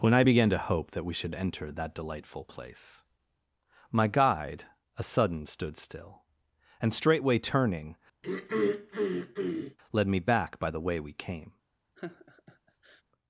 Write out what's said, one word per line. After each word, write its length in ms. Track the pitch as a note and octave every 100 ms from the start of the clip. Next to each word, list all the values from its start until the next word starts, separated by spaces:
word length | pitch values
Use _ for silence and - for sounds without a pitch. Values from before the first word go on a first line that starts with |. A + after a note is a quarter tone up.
When 140 | A2
I 80 | B2
began 280 | C3 A#2 A2
to 60 | F2+
hope 340 | - F2 D#2
that 120 | -
we 100 | E2+
should 220 | E2 F2
enter 380 | D#2 F#2 - D2+
that 200 | D2+ D#2+
delightful 520 | E2 D#2+ D#2 - -
place, 580 | - - B1 - - - _ _ _ _ _ _ _ _ _
my 160 | A#2 G#2+
guide, 560 | C#3 C3+ E2+ C#2+ D2+ - _ _
a 80 | -
sudden 420 | - - G#2 E2
stood 300 | D2+ - D#2+
still; 480 | D2+ - D#2+ E2 - _ _ _ _ _ _
and 120 | A2+
straightway 440 | - D#3 D#3+ C3+ A#2
turning, 600 | - C#3 B2 E2 D#2 - _ _ F2+ F#2+ - G#2+ G2+ G#2 - G2 G2 F2+ - G#2 F#2 D#2+ - - _
led 160 | A2 G2
me 100 | F#2+
back 400 | F2 A2+ E2 -
by 120 | E2
the 100 | D#2+
way 180 | E2+ E2+
we 140 | D2+
came. 400 | - - E2+ - _ _ _ _ _ F3 - - _ - _ _ _ _ - _ _